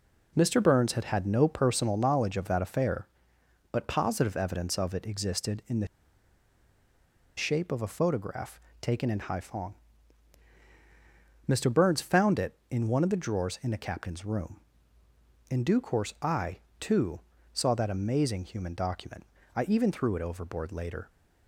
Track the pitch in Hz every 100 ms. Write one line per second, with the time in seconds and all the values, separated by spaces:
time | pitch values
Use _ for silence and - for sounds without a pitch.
0 | _ _ _ - 165 247 190 131 120 -
1 | - 104 95 110 156 - 131 - 113 104
2 | 123 143 104 95 95 90 92 - 127 87
3 | - _ _ _ _ _ _ 117 - -
4 | 196 226 117 92 92 87 87 - 92 92
5 | 104 101 101 87 - 104 - 117 101 _
6 | _ _ _ _ _ _ _ _ _ _
7 | _ _ _ - - 151 175 131 107 -
8 | 175 131 98 - - - - - - 120
9 | 123 104 - 92 - 110 92 - _ _
10 | _ _ _ - _ - - - - -
11 | - - _ _ - 131 135 120 190 156
12 | - 180 208 180 92 _ _ 120 113 127
13 | 180 196 131 101 90 - 123 110 - 95
14 | - 85 98 107 - 101 _ _ _ _
15 | _ _ _ _ _ 127 123 233 - 113
16 | 104 - 147 156 87 90 _ _ - 214
17 | 101 87 _ _ _ - 139 120 107 95
18 | 104 139 143 98 92 104 90 85 92 90
19 | - - - _ _ - 127 220 233 -
20 | 123 87 85 90 85 85 80 85 87 85
21 | - _ _ _